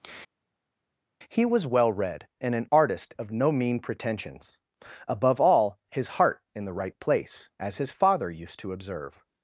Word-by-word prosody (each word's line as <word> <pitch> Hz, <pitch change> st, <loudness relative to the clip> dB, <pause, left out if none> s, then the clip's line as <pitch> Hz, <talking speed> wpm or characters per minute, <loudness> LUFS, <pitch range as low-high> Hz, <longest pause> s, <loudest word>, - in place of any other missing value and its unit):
He 230 Hz, 0 st, +2 dB
was 235 Hz, -9 st, +2 dB
well 120 Hz, -3 st, +4 dB
read, 105 Hz, -, -5 dB
and 125 Hz, -1 st, -1 dB
an 115 Hz, 0 st, -2 dB
artist 150 Hz, -1 st, +4 dB
of 115 Hz, -2 st, -9 dB
no 135 Hz, +8 st, +2 dB
mean 120 Hz, -3 st, 0 dB
pretensions. 110 Hz, -5 st, -7 dB, 0.5 s
Above 130 Hz, +3 st, +2 dB
all, 100 Hz, -1 st, +5 dB
"his -, -, -4 dB
heart -, -, +3 dB
in 105 Hz, -1 st, -8 dB
the 95 Hz, -, -7 dB
right 95 Hz, 0 st, -7 dB
place," -, -, -2 dB
as 100 Hz, +1 st, -7 dB
his 140 Hz, -1 st, -3 dB
father 190 Hz, -, +3 dB
used 85 Hz, +1 st, -14 dB
to 95 Hz, -, -8 dB
observe. 95 Hz, +1 st, -10 dB
115 Hz, 160 wpm, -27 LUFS, 100-135 Hz, 0.5 s, all